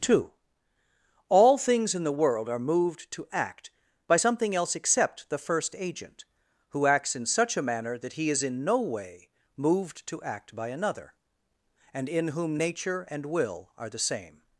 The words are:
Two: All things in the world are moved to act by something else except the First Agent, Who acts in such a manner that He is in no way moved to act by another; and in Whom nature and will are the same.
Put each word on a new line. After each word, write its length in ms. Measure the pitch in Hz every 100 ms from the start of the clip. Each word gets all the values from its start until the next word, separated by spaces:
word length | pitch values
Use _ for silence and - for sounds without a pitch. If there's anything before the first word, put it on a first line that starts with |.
Two: 320 | - 190 87 _ _ _ _ _ _ _ _ _ _
All 300 | 190 240 277
things 340 | - 240 220
in 120 | 185
the 140 | 156 143
world 300 | 156 113 113
are 100 | 120
moved 520 | 127 170 175 156 -
to 160 | - -
act 380 | 185 104 - - _ _ _ _
by 100 |
something 400 | 170 233 233 220
else 220 | 185 170 165
except 520 | - - 190 - -
the 100 | 143
First 360 | - 165 - 185
Agent, 480 | 185 - 92 - - _ _ _ _
Who 180 | 143 139
acts 300 | 139 - 131
in 100 | 117
such 300 | - 233 180
a 100 | 131
manner 320 | 117 117 120
that 140 | 127
He 180 | - 160
is 100 | 135
in 220 | 135 127
no 180 | 151 247
way 480 | 208 110 92 87 _ _ _ -
moved 500 | 143 190 180 - -
to 160 | 165
act 320 | - 104 -
by 140 | 113 117
another; 460 | 139 202 - 71 _ _ _ _ _ _ _ _
and 160 | 139 135
in 200 | 165 165
Whom 320 | 147 165 151
nature 480 | 165 170 196 185 180
and 160 | 147
will 480 | 143 170 117 85 - -
are 100 | 113
the 100 | 110
same. 440 | - 120 82 76 _